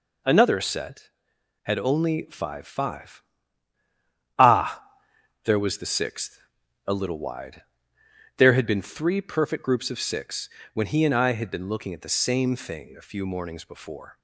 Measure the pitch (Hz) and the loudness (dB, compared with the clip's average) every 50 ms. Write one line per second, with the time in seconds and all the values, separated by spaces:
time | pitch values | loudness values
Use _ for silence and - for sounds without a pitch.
0 | _ _ _ _ _ 135 147 190 240 - 120 95 - - - 78 71 - - - | _ _ _ _ _ 4 6 6 6 6 4 0 -2 -4 -6 -6 -8 -10 -14 -18
1 | - _ _ _ _ _ _ _ _ _ _ _ _ - 107 98 101 127 143 156 | -20 _ _ _ _ _ _ _ _ _ _ _ _ -2 -2 0 2 0 2 2
2 | 165 165 160 156 - - - - 92 76 73 71 69 - - - 139 123 78 71 | 2 0 0 -2 -6 -10 -8 -6 -6 -6 -6 -10 -14 -10 -6 -4 -4 -4 -6 -10
3 | - - - - _ _ _ _ _ _ _ _ _ _ _ _ _ _ _ _ | -16 -20 -20 -20 _ _ _ _ _ _ _ _ _ _ _ _ _ _ _ _
4 | _ _ _ _ _ _ _ - 131 123 113 90 80 - - - - - _ _ | _ _ _ _ _ _ _ 8 8 8 8 6 2 -2 -8 -12 -18 -20 _ _
5 | _ _ _ _ _ _ _ _ _ - 107 101 101 98 - - - - - - | _ _ _ _ _ _ _ _ _ 2 2 2 2 0 -2 -4 -8 -6 -4 -4
6 | 76 62 _ - - - - _ _ _ _ _ _ _ _ _ _ - 101 98 | -4 -4 _ -10 -12 -12 -14 _ _ _ _ _ _ _ _ _ _ -4 -2 -2
7 | 95 85 85 76 76 65 62 62 67 65 69 82 _ _ _ _ _ _ _ _ | -2 -4 -6 -6 -6 -8 -8 -10 -12 -14 -16 -20 _ _ _ _ _ _ _ _
8 | _ _ _ - - _ _ - 131 131 120 131 120 104 104 98 90 - - - | _ _ _ -20 -20 _ _ 6 8 8 8 6 2 2 0 -2 -2 -8 -10 -4
9 | 151 170 190 196 190 - - 160 151 - - - - - 127 117 - - 95 - | -2 0 0 0 -4 -2 0 0 0 0 -2 -6 0 0 0 0 0 -8 -8 -6
10 | - - - 76 69 - - - - - - - - - _ 110 107 90 147 156 | -6 -4 -4 -6 -6 -8 -12 -12 -12 -14 -18 -20 -20 -8 _ -4 -2 0 2 2
11 | 156 151 135 120 127 127 120 107 113 92 - 87 90 98 107 110 - 101 87 80 | 2 4 4 4 2 2 0 -2 -4 -6 -4 -6 -4 -4 -4 -4 -4 -8 -10 -10
12 | - 90 - - - - 123 131 131 127 127 - - - 85 78 69 64 - - | -6 -6 -4 -2 0 0 0 0 0 0 -2 -4 -6 -10 -10 -10 -10 -14 -20 -20
13 | - - - 101 98 95 92 90 87 85 82 80 - _ - - - - 76 69 | -18 -10 -6 -6 -4 -4 -4 -4 -6 -8 -10 -12 -14 _ -18 -16 -12 -12 -12 -12
14 | 67 - - _ | -14 -18 -20 _